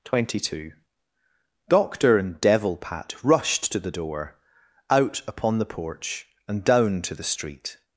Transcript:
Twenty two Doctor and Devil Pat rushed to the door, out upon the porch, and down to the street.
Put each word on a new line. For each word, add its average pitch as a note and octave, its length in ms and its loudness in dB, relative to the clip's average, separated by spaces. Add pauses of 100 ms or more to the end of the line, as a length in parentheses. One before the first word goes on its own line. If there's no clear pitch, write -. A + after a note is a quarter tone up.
Twenty A#2 460 -2
two D#2 240 -8 (960)
Doctor E3 480 4
and F#2+ 240 -2
Devil G#2 380 4
Pat - 440 -12
rushed - 480 0
to G#2 100 -4
the F2+ 120 -6
door, D#2 460 -8 (540)
out C3+ 360 2
upon A2 320 0
the G#2+ 80 0
porch, - 640 -10 (200)
and G#2 160 -4
down A2 380 4
to E2+ 140 -8
the E2 80 -12
street. - 540 -8 (180)